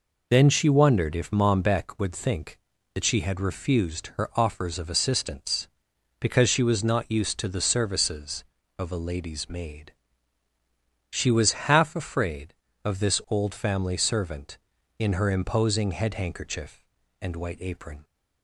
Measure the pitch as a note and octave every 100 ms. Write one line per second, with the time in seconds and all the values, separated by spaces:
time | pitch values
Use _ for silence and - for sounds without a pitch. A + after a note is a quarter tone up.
0 | _ _ _ B2 C#3+ - D#3 C#3 D3 A2
1 | D#2 E2+ - G#2 G2+ F#2+ F#2+ F#2 - -
2 | G2 - C3+ F2 D2+ - _ _ _ -
3 | - A2+ F#2+ F#2 F#2+ - - B2+ F2 D#2+
4 | - - G#2 - A2+ - F2+ E2 D#2+ E2
5 | - B2+ - C#2+ - - - _ _ _
6 | _ _ A2 - B2 - A#2+ A2 A2+ A#2
7 | - A2 G2+ - G2+ F#2 - B2 A2 F#2
8 | - D#2 D2 - - _ _ - F2 F2
9 | E2+ F2+ E2 D#2 - F2 E2 D2 D2+ _
10 | _ _ _ _ _ _ _ _ _ _
11 | _ - B2+ A2+ G#2+ - - D3+ D#3 E3
12 | - - F#2+ D2 D2+ _ _ _ G#2+ G2
13 | G2+ - - G#2 G2+ - A2 G2 F#2 F2+
14 | - A2 E2+ D2 C#2+ - _ _ _ _
15 | G#2+ F2+ G2+ F#2+ F#2 A2+ A2 A2 G#2 E2+
16 | A2 G2+ F2+ D2+ F2 - D2+ - _ _
17 | _ _ F#2+ E2+ F2 E2 F#2 E2 - D2+
18 | D2+ _ _ _